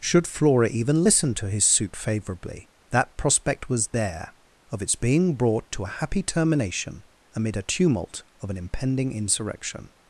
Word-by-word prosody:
Should 175 -1 +4
Flora 135 -8 +3
even 145 - +1
listen 175 - +5
to 100 -1 -5
his 105 0 +3
suit 100 -5 +5
favourably, 105 -4 -7 0.2
that - - 0
prospect - - +1
was 115 -4 0
there 105 -9 -5 0.4
of - - -8
its - - +2
being 160 +8 +2
brought 115 -3 -1
to 100 - -6
a 95 - -6
happy 155 - -4
termination 155 - -1 0.3
amid 110 -1 -3
a 100 - -5
tumult 160 - -1 0.2
of 100 - -10
an 95 - -6
impending 130 +8 -4
insurrection? 105 0 -3
115 Hz, 160 wpm, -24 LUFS, 105-150 Hz, 0.4 s, listen